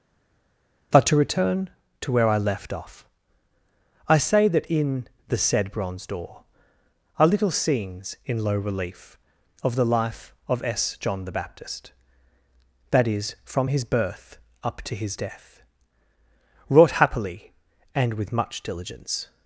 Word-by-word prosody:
But - - +9
to 150 - +5
return 185 +5 +1 0.3
to - - -5
where 120 -2 +4
I 105 - +3
left 105 -2 -2
off: - - -11 1.0
I 160 0 +8
say 210 +8 +5
that 170 -6 +1
in 140 -6 -1 0.2
the - - 0
said 100 -1 +2
bronze 95 -3 -6
door - - -9 0.7
are 155 - +7
little 205 0 +2
scenes 100 - -2
in 120 -5 -2
low 105 -1 0
relief 95 -3 -6 0.5
of 130 -2 -1
the 125 -2 +3
life 115 -1 -1
of - - -1
S. - - -1
John 95 -1 -4
the 95 - -8
Baptist, - - -8 1.0
that 125 -2 +5
is, 105 -2 -2
from 130 -1 -1
his 135 0 0
birth 115 - -3 0.2
up - - -5
to - - -6
his 105 -2 -5
death, - - -10 1.1
wrought 160 +3 +9
happily 110 - +1 0.4
and 125 -5 +1
with 105 -3 -5
much 115 -1 -3
diligence. 90 +1 -6
115 Hz, 140 wpm, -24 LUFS, 100-145 Hz, 1.1 s, But